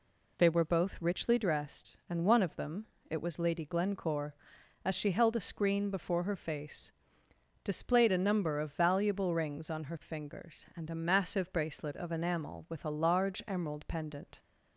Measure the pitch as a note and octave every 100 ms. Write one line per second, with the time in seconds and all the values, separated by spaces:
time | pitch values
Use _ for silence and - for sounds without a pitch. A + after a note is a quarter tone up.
0 | _ _ _ - E3+ E3 D#3+ E3+ F#3+ -
1 | E3+ F3+ - A#3+ G3+ D3+ D3 - - -
2 | _ E3+ F3 A#3 F3 - D3 E3+ A3 _
3 | _ E3 E3+ E3 E3+ E3 D3+ E3+ F#3+ G3
4 | E3 D3 D3 - - - - _ - F#3
5 | G#3 F3+ A#3 A3 - - G3+ G3+ G3+ F#3+
6 | - F3 F3 G3 - D3+ D3 - - _
7 | _ _ _ _ _ _ - F#3 - A#3+
8 | A#3 F#3 G3 G#3+ E3+ D3 D3+ - F3 F#3+
9 | G#3 G3 F#3+ E3 D#3 D3 D#3 D#3 C#3+ E3
10 | - D#3 D3 - - - - - D#3+ E3
11 | E3 G3 F3+ G3+ F3+ E3+ D#3 - D3+ -
12 | E3+ E3 E3+ F3 D3+ E3 D#3+ D#3+ D#3 D3+
13 | E3 F3+ G3 F#3 - F#3 D#3+ D3+ - E3+
14 | D#3 C#3+ - - _ _ _